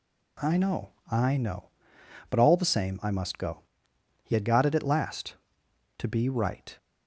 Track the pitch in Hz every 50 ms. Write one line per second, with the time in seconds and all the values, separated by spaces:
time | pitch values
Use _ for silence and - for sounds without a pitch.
0 | _ _ _ _ _ _ _ - - 151 170 180 190 196 180 104 101 - _ _
1 | _ - 110 113 123 131 143 135 120 104 85 - - _ _ _ _ _ _ -
2 | - - - - - _ - 113 120 143 170 180 180 - - 110 92 95 95 92
3 | - 104 101 98 92 - - - - 85 82 - _ _ _ _ _ _ _ _
4 | _ _ _ _ _ _ 113 107 101 117 113 123 139 147 147 156 - 139 147 156
5 | 117 - - - - - - _ _ _ _ _ _ _ _ _ _ _ _ -
6 | - 110 104 113 120 131 135 120 104 90 107 - _ - - - _ _ _ _
7 | _